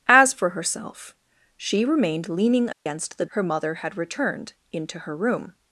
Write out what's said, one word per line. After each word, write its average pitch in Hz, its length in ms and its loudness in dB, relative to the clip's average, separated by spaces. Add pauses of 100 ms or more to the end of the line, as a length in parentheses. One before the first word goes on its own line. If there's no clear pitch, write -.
As 262 260 8
for 175 180 -2
herself, - 640 -8 (420)
she 208 280 0
remained 190 440 0
leaning 233 400 2
against - 480 -8
the - 120 0
her 214 120 -2
mother 160 340 -2
had 160 200 -8
returned - 580 -4 (180)
into 160 280 -8
her 151 160 -8
room. 190 380 -2 (180)